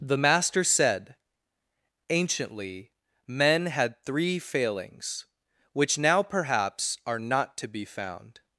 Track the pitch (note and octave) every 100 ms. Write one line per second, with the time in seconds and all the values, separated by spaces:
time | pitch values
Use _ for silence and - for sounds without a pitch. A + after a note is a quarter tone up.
0 | C3+ C#3 C#3+ E3+ F3 F#3 F3 - C#3 F#2+
1 | G2+ - _ _ _ _ _ _ _ _
2 | - E3+ F3+ - C3 G#2+ G2 F#2 - _
3 | _ _ - C3 D3 E3 F3 C#3+ A#2+ A2+
4 | - C#3 F3 F3+ - C#3+ A#2 G2 F#2 -
5 | - - - _ _ _ _ C3+ D3 D3
6 | D3+ F3+ G3 G3 C#3+ A#2 G2 - - -
7 | - A2+ A2+ C3 - - A#2 G#2+ G2+ -
8 | G2 F2+ A2 - _